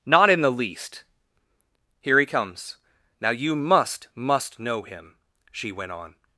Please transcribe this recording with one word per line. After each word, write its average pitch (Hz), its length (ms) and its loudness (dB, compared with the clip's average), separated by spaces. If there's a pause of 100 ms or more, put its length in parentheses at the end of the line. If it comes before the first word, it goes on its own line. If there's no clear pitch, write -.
"Not 180 260 6
in 175 100 4
the 139 100 4
least!" 120 520 -10 (960)
"Here 139 200 4
he 143 60 4
comes. 107 520 -6 (420)
Now 110 100 0
you 139 260 -2
must 151 600 0
must 131 420 -2
know 113 260 -6
him," 82 340 -18 (340)
she 107 220 -10
went 92 180 -10
on. 85 240 -14 (240)